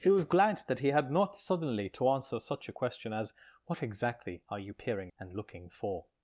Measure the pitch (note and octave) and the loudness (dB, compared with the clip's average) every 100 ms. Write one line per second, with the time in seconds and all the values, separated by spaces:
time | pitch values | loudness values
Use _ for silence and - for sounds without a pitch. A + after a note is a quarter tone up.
0 | F3+ G3 D#3 F3 G#3+ F#3+ - B2 C#3 D3 | 6 4 6 4 4 2 -4 0 2 2
1 | C3+ D#3+ G3 - - F3+ D#3 G#2+ G2 - | 4 2 2 0 0 0 2 0 -2 2
2 | B2+ C3+ - A#2 - C#3 - - B2 - | 2 2 0 -4 -4 -6 -6 -4 -4 -4
3 | A2+ A2 G#2+ - - _ - E3+ B2 G2 | -6 -4 -4 -8 -20 _ -8 -4 -4 -2
4 | A#2+ A#2 - F2 _ G#2 G2 - - G2+ | -2 -2 -8 -10 _ -8 -8 -6 -4 -4
5 | F#2 _ F#2+ F#2+ - F2+ F2 - G#2 F2+ | -4 _ -10 -8 -10 -14 -16 -6 -4 -4
6 | _ _ | _ _